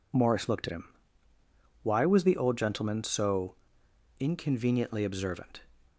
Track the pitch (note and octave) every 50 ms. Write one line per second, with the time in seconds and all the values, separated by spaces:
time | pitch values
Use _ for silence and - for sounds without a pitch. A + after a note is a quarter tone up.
0 | _ _ - C3 A#2+ A#2 A2+ - - - A2 - - - E2+ E2+ - - - _
1 | _ _ _ _ _ _ _ _ _ _ _ _ _ _ _ _ - A2+ G#2 A2+
2 | C3+ F3 G3+ G3 E3 F#3 F3+ - B2+ B2+ A#2+ - A2+ G#2+ G2+ - A2+ G#2+ G#2+ A2
3 | G#2+ - - - G#2 G2+ G2 F#2+ F#2 F2+ - - _ _ _ _ _ _ _ _
4 | _ _ _ - C3+ D3 E3+ - - D3+ C3+ A#2 A#2 B2 B2 B2 A#2 - A2 G#2+
5 | G#2 G2+ F#2+ F#2+ F#2+ F#2+ F2 - - - - - - - - _ _ _ _